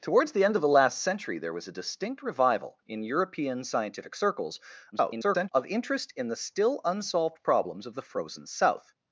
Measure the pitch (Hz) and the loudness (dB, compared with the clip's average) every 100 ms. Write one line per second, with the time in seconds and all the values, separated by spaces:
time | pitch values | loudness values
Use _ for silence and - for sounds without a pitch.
0 | - 202 311 202 196 196 147 143 131 - | 4 4 4 2 2 4 6 6 6 2
1 | 185 202 - 85 82 85 92 90 - - | -4 -4 -6 -6 -6 -6 -8 -10 -10 -8
2 | 208 269 262 131 127 110 - _ _ 110 | -8 -6 -8 2 4 4 -2 _ _ -8
3 | 110 147 185 - 139 127 123 123 107 - | -2 -2 -2 -2 -4 -4 -2 -2 -2 -6
4 | - - 208 156 80 - - - - - | -12 -2 0 0 -6 -8 -18 -20 -10 0
5 | - 117 202 180 196 135 127 208 - 277 | 0 0 0 0 2 0 0 -6 -2 -6
6 | - - 120 113 - - 220 285 170 196 | -6 -6 -6 -6 -6 0 0 2 -2 -2
7 | 202 175 160 160 - 123 90 85 120 120 | -2 0 0 -2 2 2 2 -6 -10 -12
8 | - - 80 78 73 - 180 - _ _ | -6 -6 -6 -12 -14 2 2 2 _ _
9 | _ | _